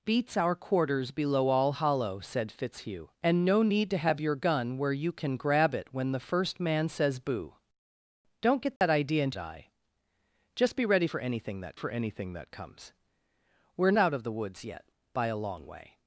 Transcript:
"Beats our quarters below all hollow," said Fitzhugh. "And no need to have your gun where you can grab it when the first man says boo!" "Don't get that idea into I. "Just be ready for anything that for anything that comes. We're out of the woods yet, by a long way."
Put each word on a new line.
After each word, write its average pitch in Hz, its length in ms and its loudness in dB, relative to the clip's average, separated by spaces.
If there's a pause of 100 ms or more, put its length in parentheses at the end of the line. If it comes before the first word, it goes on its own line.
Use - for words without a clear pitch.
"Beats 233 320 0
our 175 200 2
quarters 143 560 0
below 139 380 2
all 135 240 4
hollow," 135 460 0
said 110 320 -4
Fitzhugh. 98 600 -8 (100)
"And 175 240 2
no 196 160 4
need 214 300 2
to 190 80 0
have 156 200 0
your 151 160 0
gun 131 440 0
where 139 140 0
you 151 180 -2
can 139 260 -4
grab 147 380 2
it - 180 -8
when 131 180 -2
the 131 80 -2
first 180 400 -4
man 160 300 0
says 139 300 0
boo!" 107 380 -6 (840)
"Don't 247 220 2
get 277 100 -2
that 175 160 2
idea 151 340 2
into 135 140 -2
I. 82 360 -12 (840)
"Just 240 220 0
be 247 100 2
ready 185 220 4
for 156 160 -2
anything 113 400 -4
that 87 180 -10
for - 160 -6
anything 107 420 -4
that 82 200 -12
comes. - 400 -16 (880)
We're 190 180 4
out 185 160 6
of 123 120 -4
the 117 80 -2
woods 107 300 -6
yet, 95 220 -10 (300)
by 117 140 0
a 110 100 -2
long 98 280 -6
way." 82 300 -18 (100)